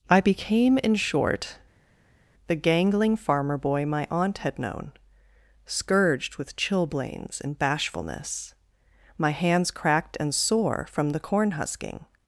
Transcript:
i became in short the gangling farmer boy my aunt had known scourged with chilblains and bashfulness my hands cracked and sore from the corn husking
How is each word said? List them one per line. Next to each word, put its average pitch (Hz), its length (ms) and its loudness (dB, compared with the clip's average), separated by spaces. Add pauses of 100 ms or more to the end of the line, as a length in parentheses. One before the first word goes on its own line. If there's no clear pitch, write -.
i 185 120 8
became 226 580 2
in 220 160 2
short - 640 -2 (880)
the 170 80 0
gangling 196 640 4
farmer 143 400 0
boy 143 280 0
my 151 260 -2
aunt 185 280 0
had - 200 -4
known 127 340 -6 (720)
scourged 180 720 0
with - 200 -8
chilblains 151 840 -2
and 147 180 -6
bashfulness 135 960 -4 (600)
my 151 140 2
hands 175 400 2
cracked - 500 0
and 147 120 -2
sore 214 560 0
from 147 220 -2
the 156 80 -2
corn 208 340 0
husking - 540 -8 (200)